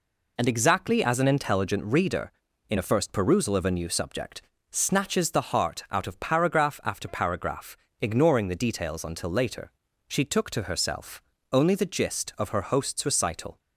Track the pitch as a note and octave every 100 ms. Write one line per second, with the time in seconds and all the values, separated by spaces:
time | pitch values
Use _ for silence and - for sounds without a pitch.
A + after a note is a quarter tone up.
0 | _ _ _ - A#2+ A#2 C#3 F#3 - A#3
1 | B2 B2 C3+ C#3 - G2 F#2+ G2+ G#2 C#3+
2 | F#3 E2+ - _ _ _ _ G#2 - A2
3 | - - F#2+ G3+ G#2 G2 F#2 F2+ E2+ -
4 | D#2+ - - - _ _ _ - - G3
5 | F#3+ F#3+ E3 D3 - A#2 E2 - - G2
6 | F#2+ - - D#3+ E3+ D#3+ D3 - A2 G2+
7 | - - F2+ F2 E2 D2 - - _ _
8 | A#2 A2+ E3 B2+ G2 F2+ A#2+ - E2 E2
9 | D#2+ E2 F2+ G2 B2+ - - _ _ _
10 | _ - C3+ G#3+ - - F#2+ E2 - C#2+
11 | - - _ _ _ C3 D#3+ G3 F#3 -
12 | F#2 - - - G#2 G#2 - C#3 - -
13 | D3 - F2+ E2 - - _